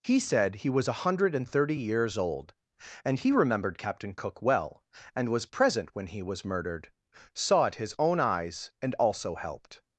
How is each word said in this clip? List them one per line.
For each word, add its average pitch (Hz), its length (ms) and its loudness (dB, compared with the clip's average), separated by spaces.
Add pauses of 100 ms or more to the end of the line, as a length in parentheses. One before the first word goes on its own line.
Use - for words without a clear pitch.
He 254 160 4
said 101 360 2
he 135 140 -2
was 127 180 2
a 123 60 0 (120)
hundred 180 300 2
and 127 120 -2
thirty 147 280 2
years 113 420 0
old, 82 380 -4 (500)
and 135 160 0
he 269 120 2
remembered 113 460 2
Captain 101 360 -6
Cook - 260 -8
well, 107 420 0 (320)
and 123 140 -2
was 117 160 0
present 147 500 0
when 98 120 -6
he 95 160 -10
was 92 220 -6
murdered; 87 460 -4 (440)
saw 165 320 2
it 101 80 -2
his 107 240 -8
own 165 200 2
eyes, 90 600 -2
and 131 180 -2
also 104 360 0
helped. - 480 -12 (160)